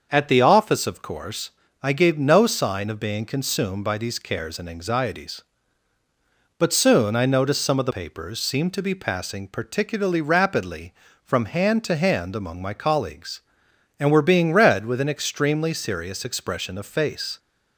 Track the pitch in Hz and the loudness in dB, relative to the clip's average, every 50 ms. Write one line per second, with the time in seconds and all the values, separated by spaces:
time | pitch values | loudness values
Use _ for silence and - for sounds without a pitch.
0 | _ _ - 147 143 - 139 123 123 143 185 214 208 - 147 - - 113 90 - | _ _ 0 0 2 4 4 6 8 8 8 6 6 4 -2 0 0 -6 -6 -8
1 | - - 87 76 78 87 90 - - - _ _ _ _ _ _ - 139 143 143 | -10 -10 -10 -8 -8 -10 -10 -10 -10 -12 _ _ _ _ _ _ -4 -4 2 4
2 | 175 170 165 151 139 139 160 196 233 226 - - - 110 95 98 101 104 110 107 | 4 4 4 2 4 6 6 6 6 4 2 -2 -2 -2 -2 -4 -4 -6 -6 -4
3 | - 107 104 104 110 - - 135 131 - - - 127 95 95 101 98 107 107 107 | -4 -4 -4 -4 -4 -4 -4 -6 -4 -4 -2 -2 -2 -2 -4 -4 -2 -2 -2 -2
4 | 113 117 110 - - - - 85 80 78 80 - 87 85 82 82 82 110 117 127 | -4 -6 -6 -8 -6 -6 -6 -6 -6 -8 -10 -10 -12 -10 -12 -10 -6 -2 -2 -2
5 | 131 110 82 76 73 - - - _ _ _ _ _ _ _ _ _ _ _ _ | -2 -4 -6 -8 -12 -14 -16 -16 _ _ _ _ _ _ _ _ _ _ _ _
6 | _ _ _ _ _ _ _ _ _ _ _ _ 175 165 - - - 262 254 156 | _ _ _ _ _ _ _ _ _ _ _ _ 0 0 2 2 6 6 6 6
7 | 110 104 110 120 123 131 135 131 131 131 147 - - - 139 131 127 - - 95 | 4 4 2 2 2 4 4 2 2 2 0 0 0 0 0 0 0 -2 -4 -4
8 | 85 76 _ - 82 85 - - - - - 131 160 180 185 202 180 196 185 190 | -10 -10 _ -12 -12 -10 -8 -6 -6 -4 -2 -2 -2 -2 -4 -4 -4 -4 -6 -4
9 | - - 95 92 90 - - 98 98 - - - 113 _ - - 208 - - 202 | -4 -4 -4 -4 -6 -8 -10 -10 -12 -10 -8 -10 -10 _ -4 -4 -4 -2 -4 -2
10 | 202 190 175 170 151 143 165 180 190 190 - 123 92 92 82 78 85 90 _ _ | -2 0 0 -2 0 2 2 2 2 2 0 -2 -2 -2 -10 -10 -12 -16 _ _
11 | _ _ _ _ _ _ - 123 113 101 - 165 185 208 226 226 220 - 175 143 | _ _ _ _ _ _ 0 0 0 0 -2 0 0 2 0 0 0 -2 -2 0
12 | 175 196 160 95 87 92 95 110 98 85 82 90 92 98 104 - - 156 156 151 | 2 0 0 0 -2 -6 -6 -6 -8 -8 -8 -8 -8 -8 -8 -2 0 0 0 0
13 | 110 78 73 - - - - - _ _ _ _ _ _ _ _ _ _ _ _ | -2 -4 -10 -14 -14 -14 -16 -16 _ _ _ _ _ _ _ _ _ _ _ _
14 | 143 147 151 156 143 156 185 180 170 160 156 202 226 170 107 98 107 113 123 120 | 2 6 6 6 6 6 4 4 4 4 4 6 6 6 4 2 -2 -4 -4 -2
15 | 139 151 143 - - - - - 147 143 151 156 156 165 156 - - - 98 82 | -2 -4 -4 -6 -6 -8 -4 -2 0 0 0 -2 -2 -4 -6 -6 -6 -6 -6 -6
16 | 82 92 95 - - - - - _ - 92 87 - - 92 101 101 - - 156 | -6 -8 -10 -8 -8 -8 -8 -8 _ -6 -6 -6 -8 -8 -8 -10 -12 -6 -4 -2
17 | 156 131 - - - - - _ _ _ _ _ _ _ _ | -2 -2 -4 -8 -10 -10 -10 _ _ _ _ _ _ _ _